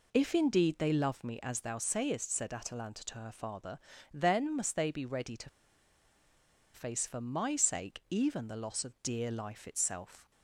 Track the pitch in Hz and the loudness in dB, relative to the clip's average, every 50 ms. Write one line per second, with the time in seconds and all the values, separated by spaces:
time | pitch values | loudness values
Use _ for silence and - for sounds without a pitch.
0 | _ _ - 269 277 - - 339 320 277 226 185 175 160 156 - 156 156 156 151 | _ _ 4 4 4 6 4 6 6 8 8 8 6 6 4 2 2 4 4 4
1 | 143 139 127 - - 120 117 110 - 123 123 - - 120 113 113 - - - 208 | 4 2 0 -2 -8 -8 -8 -6 -6 -4 -4 -4 -4 -4 -4 -2 -2 0 0 0
2 | 262 294 190 117 - - - - 120 104 123 113 - - 123 120 113 107 104 - | 0 0 0 -2 -2 -4 -2 -2 -2 -4 -6 -8 -8 -6 -6 -6 -6 -6 -8 -8
3 | - - - 117 110 110 107 - - 110 104 95 - 92 101 - - - - - | -10 -10 -8 -8 -10 -10 -8 -6 -6 -6 -6 -6 -8 -10 -10 -10 -14 -20 -20 -20
4 | - - - 143 156 175 190 226 277 311 311 277 202 - - - 156 156 151 147 | -20 -14 -4 4 6 6 6 6 2 0 -2 0 -2 0 0 2 0 0 0 -4
5 | 135 123 135 127 120 - 117 - - - _ _ _ _ _ _ _ _ _ _ | -4 -2 -4 -4 -4 -4 -8 -10 -12 -16 _ _ _ _ _ _ _ _ _ _
6 | _ _ _ _ _ _ _ _ _ _ _ _ _ _ - - - 123 117 - | _ _ _ _ _ _ _ _ _ _ _ _ _ _ -14 -6 -6 -4 -2 -2
7 | - - - 120 120 120 135 160 208 269 294 285 - - - 90 92 98 _ - | -4 -2 -4 -6 -4 -2 -2 0 0 0 2 2 0 0 0 -4 -6 -8 _ -16
8 | _ _ 180 208 262 294 277 170 120 110 110 113 113 110 - - - 123 - _ | _ _ 0 2 2 2 0 -2 -8 -6 -6 -6 -6 -4 -4 -6 -6 -6 -10 _
9 | - 131 120 117 117 117 117 113 107 104 107 - - - - - - - 95 90 | -4 -4 -2 0 0 -2 -2 -4 -4 -6 -10 -12 -14 -8 -2 0 0 0 0 -4
10 | 95 - - - - _ _ _ | -8 -12 -18 -20 -20 _ _ _